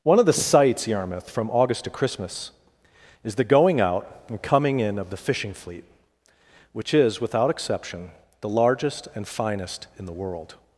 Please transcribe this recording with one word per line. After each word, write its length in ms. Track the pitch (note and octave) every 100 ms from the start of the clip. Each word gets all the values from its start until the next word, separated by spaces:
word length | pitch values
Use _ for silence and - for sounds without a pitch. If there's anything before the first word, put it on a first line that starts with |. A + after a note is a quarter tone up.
One 140 | D#3 G3+
of 80 |
the 80 | G3
sights 540 | - - D3+ C#3 A#2 -
Yarmouth, 420 | G#2 F#2 F2+ -
from 220 | - A2
August 320 | A#2+ B2 A#2
to 80 | -
Christmas, 580 | - C3 - F#2 - - _ _ _ _ _ _ _
is 120 | A2+
the 80 | G2+
going 360 | A2+ C#3 F3+ D3
out 440 | F#2 F#2 - - -
and 120 | A2
coming 380 | - C#3 C#3+ C3+
in 180 | G#2+ G2+
of 120 | F#2
the 80 | G2
fishing 360 | - B2+ G#2
fleet, 300 | F#2+ - F2 - _ _ _ _ _ _ _ _
which 220 | A2 -
is, 260 | D3+ A#2+ G2+
without 300 | A#2 A2+ C3
exception, 600 | - - G2 - F2 F2 - _ _
the 80 | G#2+
largest 600 | A2 A#2 B2+ D3 - -
and 140 | A2+ G2+
finest 600 | - A2 G2+ F2+ - - -
in 80 |
the 80 | F#2
world. 420 | E2+ F#2+ E2+ D#2 - _